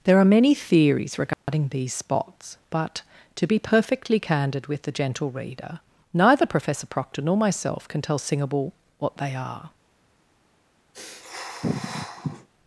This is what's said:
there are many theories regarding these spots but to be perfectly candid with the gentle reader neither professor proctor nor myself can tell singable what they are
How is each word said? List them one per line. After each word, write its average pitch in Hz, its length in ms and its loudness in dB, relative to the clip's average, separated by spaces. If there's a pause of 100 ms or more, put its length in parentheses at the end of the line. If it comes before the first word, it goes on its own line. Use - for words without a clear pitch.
there 190 140 6
are 190 80 8
many 233 300 8
theories 147 640 2
regarding 147 480 -2
these 131 260 -4
spots - 640 -6 (140)
but - 320 -6 (320)
to - 100 0
be 214 140 2
perfectly 226 600 0
candid 139 460 -2
with 147 160 -6
the 147 100 -6
gentle 139 380 -4
reader 127 500 -12 (320)
neither 240 360 6
professor - 400 -4
proctor - 340 -6
nor 170 160 0
myself 202 500 -2
can 151 140 -4
tell 147 160 -4
singable 143 560 -4 (240)
what - 200 -4
they 139 180 -6
are 127 360 -10 (3000)